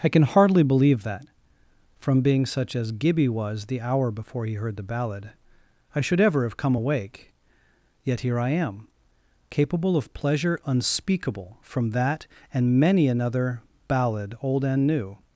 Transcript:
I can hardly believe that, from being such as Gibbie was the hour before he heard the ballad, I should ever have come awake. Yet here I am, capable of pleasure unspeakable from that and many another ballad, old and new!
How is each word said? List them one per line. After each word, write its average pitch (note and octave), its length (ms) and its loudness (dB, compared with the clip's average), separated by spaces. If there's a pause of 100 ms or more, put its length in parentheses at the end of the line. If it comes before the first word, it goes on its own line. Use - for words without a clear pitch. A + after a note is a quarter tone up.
I E3 60 2
can D#3+ 140 6
hardly F#3+ 400 6
believe C3+ 400 4
that, G#2+ 200 -8 (760)
from C3 220 2
being C3+ 240 2
such B2+ 300 -6
as A2+ 160 -4
Gibbie C#3+ 380 0
was G#2+ 360 -6
the B2 160 -6
hour B2+ 280 0
before A2+ 360 -8
he A2 100 -4
heard G#2+ 200 -6
the G2+ 80 -10
ballad, G#2+ 460 -8 (640)
I D3 80 -2
should E3+ 180 0
ever E3+ 240 2
have A2+ 140 -6
come C3 180 0
awake. A#2 580 -4 (720)
Yet B2 180 -4
here B2 200 -2
I B2 120 0
am, A#2+ 360 -4 (600)
capable E3+ 480 0
of - 160 -4
pleasure D3+ 520 -2
unspeakable B2 1000 -2
from A#2 300 -2
that B2+ 340 -2 (260)
and B2 260 4
many E3 280 4
another B2 540 -2 (260)
ballad, A2+ 540 -2
old C3+ 220 -2
and C3+ 220 0
new! A2+ 320 -2 (180)